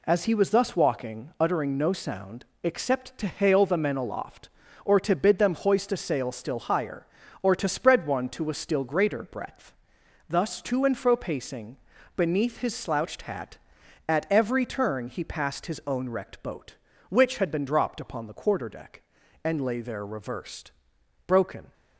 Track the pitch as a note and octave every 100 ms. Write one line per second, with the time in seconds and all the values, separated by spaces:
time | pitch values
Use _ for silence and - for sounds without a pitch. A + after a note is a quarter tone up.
0 | - F3 - A3 G3 A3+ A#3+ F3+ C#3+ A2+
1 | A2+ A2 C3+ _ E3 E3+ C#3+ C3+ D#3 F#3+
2 | - F#2+ G2 A#2+ - _ F3 - - B3+
3 | - - G3 - G3+ F#3+ F#3 E3+ D3+ C3+
4 | A#2+ G2+ - - - _ _ - - G3
5 | - D#3+ G3 G3 G3+ E3 G3 G3 - F#3
6 | - C#3+ B2+ - - A#2+ - F3 A2 -
7 | _ _ - - F#3+ F#3 G3 - C4 B3+
8 | D3 C3 B2+ - D#3 D3 - C#3+ B2+ D#3
9 | G#3 A2+ - G#2+ - - - _ _ _
10 | _ _ _ E3+ G#3 - - B3 C4+ B3+
11 | B3 A#3+ F#3 C#3 - B2 G#2+ C3 _ -
12 | - - E3+ F#3 A#3 - B3 - - D3
13 | E3 - - A2+ - - _ _ - -
14 | - D#3+ - G3+ G3+ C4 B3 - A#3+ C3
15 | A#2+ - E3 E3 C#3+ - - D#3 - C3
16 | B2+ A2+ F#2+ - B2+ - - - _ _
17 | _ G3+ B3+ - F3 D3 C3+ D3+ A#2+ -
18 | - B2 A2 - - F#3+ A#2 D#2 - -
19 | _ _ _ _ D#3+ D#3+ B2+ A#2+ A#2 G#2+
20 | G2+ G#2+ A2+ G#2+ - - - _ _ _
21 | _ _ - F#3 F#3 G#2 D2+ _ _